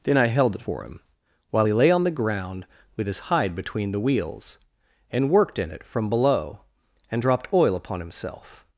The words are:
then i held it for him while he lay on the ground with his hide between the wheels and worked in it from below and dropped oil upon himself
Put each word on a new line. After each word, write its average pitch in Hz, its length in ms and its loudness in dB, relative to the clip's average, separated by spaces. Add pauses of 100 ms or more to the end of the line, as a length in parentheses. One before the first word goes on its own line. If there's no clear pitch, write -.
then 143 140 2
i 123 100 4
held 117 280 2
it - 60 -8
for 64 260 -8
him - 180 -14 (500)
while 110 160 4
he 107 80 4
lay 123 180 6
on 180 140 4
the 180 60 0
ground 98 560 -4 (300)
with 107 100 -2
his - 240 -6
hide 113 240 0
between 101 380 -4
the 101 80 -2
wheels 107 580 -2 (520)
and 135 200 0
worked - 280 2
in 85 120 -4
it 80 140 -14
from 110 240 -4
below 117 520 0 (500)
and 117 120 -2
dropped 127 300 0
oil 143 240 4
upon 90 240 -6
himself - 680 -12 (120)